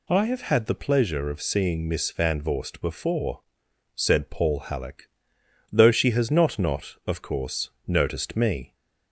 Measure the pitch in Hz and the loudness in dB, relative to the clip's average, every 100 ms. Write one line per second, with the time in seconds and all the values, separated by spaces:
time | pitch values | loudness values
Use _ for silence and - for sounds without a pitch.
0 | _ 180 220 247 - 135 110 98 - 139 | _ 0 2 -2 0 0 0 -4 2 2
1 | 104 73 73 73 - 104 92 80 82 82 | 2 0 -2 -4 -2 0 2 0 -2 -2
2 | - - 82 78 76 69 - - 82 - | -4 0 0 0 0 -2 -4 -6 -6 -4
3 | 170 175 67 64 _ _ _ _ _ - | -4 -2 -4 -6 _ _ _ _ _ -6
4 | - 78 73 - 80 73 - 67 65 - | 2 2 2 -2 0 0 -4 -6 -8 -12
5 | - _ _ _ _ _ _ 107 113 110 | -20 _ _ _ _ _ _ 6 6 6
6 | 127 113 113 156 160 - 85 71 - - | 0 0 0 2 2 2 -2 -2 -8 -10
7 | - 85 - 71 65 - - _ - 87 | -6 -6 -4 -4 -4 -6 -10 _ -2 0
8 | 71 65 - 110 117 73 64 _ _ _ | 0 -2 -6 0 0 -2 -8 _ _ _
9 | _ | _